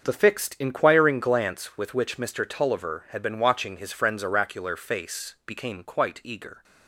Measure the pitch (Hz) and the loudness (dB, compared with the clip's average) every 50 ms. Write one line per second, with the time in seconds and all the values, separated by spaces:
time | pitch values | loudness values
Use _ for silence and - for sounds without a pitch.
0 | _ - 123 - - 208 202 - - - - _ 139 135 127 - - 156 156 160 | _ -4 2 6 6 6 6 4 -8 -8 -6 _ -6 -6 0 6 6 8 8 8
1 | 156 151 139 123 113 127 123 120 110 95 90 - - - _ - 101 - - 127 | 6 6 4 2 2 2 2 2 2 -2 -4 -6 -12 -12 _ -8 -8 -2 0 -2
2 | 117 - - - 123 117 - - - - - - 147 135 110 90 90 82 80 85 | -2 -2 -2 -6 -8 -6 -4 -6 -6 -6 -2 -2 0 0 0 -2 -4 -6 -8 -8
3 | - - - 104 104 110 110 110 117 123 127 - - 101 95 87 98 95 - - | -10 -10 -10 -6 -6 -6 -2 2 2 2 2 2 -4 -10 -10 -12 -12 -12 -4 0
4 | 120 110 107 104 101 92 101 104 101 - - 104 90 92 85 - - - 120 98 | 0 0 0 -2 -4 0 0 0 0 0 -6 -8 -6 -6 -8 -8 -4 -4 -4 -4
5 | 85 - - - - - - _ _ - 107 - - 123 104 92 107 - - 151 | -4 -8 -10 -10 -10 -12 -16 _ _ -14 -12 -8 -8 -8 -8 -10 -14 -6 -2 0
6 | 135 98 85 - _ 120 117 98 - - - - _ _ _ _ _ | 0 0 -2 -12 _ -14 -14 -12 -14 -16 -16 -18 _ _ _ _ _